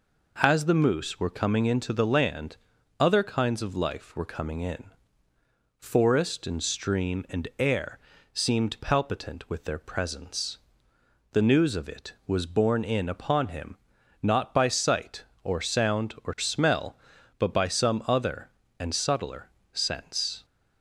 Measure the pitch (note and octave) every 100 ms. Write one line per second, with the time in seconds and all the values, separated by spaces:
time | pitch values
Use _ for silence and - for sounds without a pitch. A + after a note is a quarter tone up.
0 | _ _ _ - C#3 D#3 D3+ E3 D3 D#2+
1 | - - F2+ - G#2 G#2+ A2+ B2 - A2+
2 | A2+ C#3+ A#2 D2+ D#2 - _ _ _ _
3 | E3 G#3 G3+ - B2 A2+ G#2+ F#2 E2 C2+
4 | - - E2 - D#2+ D#2+ F2 - - _
5 | _ _ _ _ _ _ _ _ - B2
6 | A#2 B2+ F3 - F#2+ E2+ - - - G2
7 | F2+ F#2 - F2+ E2 - C#3 A2+ - -
8 | _ - _ - - A#2 A2 - - C#3
9 | C#3 - - D#2+ - D#2+ - D#2 - -
10 | E2+ D2+ D#2 - - - _ _ _ _
11 | _ _ _ G#2+ A2 C#3+ E3 F#2+ D2 -
12 | - - - F#2+ E2+ F#2 A2 A#2 G2+ A2
13 | F2 F2 - D3 A#2 D#2+ D2+ - _ _
14 | _ _ G2+ A#2 - C3+ B2+ - - G#2
15 | - - - _ G2 E2+ - - A2+ G#2+
16 | A2 - - - - - D#3 F#2 - -
17 | - - _ _ G2+ G2 F#2 - A#2+ A2
18 | - B2+ A2 C#2 - _ _ _ F2 -
19 | - C#3 D2+ B1+ - _ _ - - -
20 | - - - - _ _ _ _